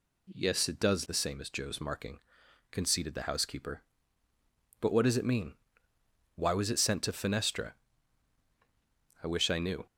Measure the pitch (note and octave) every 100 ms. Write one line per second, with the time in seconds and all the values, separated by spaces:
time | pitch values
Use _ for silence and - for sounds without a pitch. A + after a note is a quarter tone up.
0 | _ _ - C3+ F#2+ - - E2+ G#2 G2
1 | - E2 D#2 C#2 C2+ - C#2 - D2 C#2+
2 | - C2+ _ - - _ _ - F2 -
3 | D#2 C2 - C#2+ - - - D2 _ _
4 | _ _ _ _ _ _ _ _ - A2+
5 | A#2+ A#2 A#2+ B2 D#2+ - _ _ _ _
6 | _ _ _ - E2+ F#2 G#2 - - G2
7 | - - G2+ G#2 - - - - _ _
8 | _ _ _ _ _ _ _ _ _ _
9 | _ _ E2 E2+ - E2+ F2 F2 -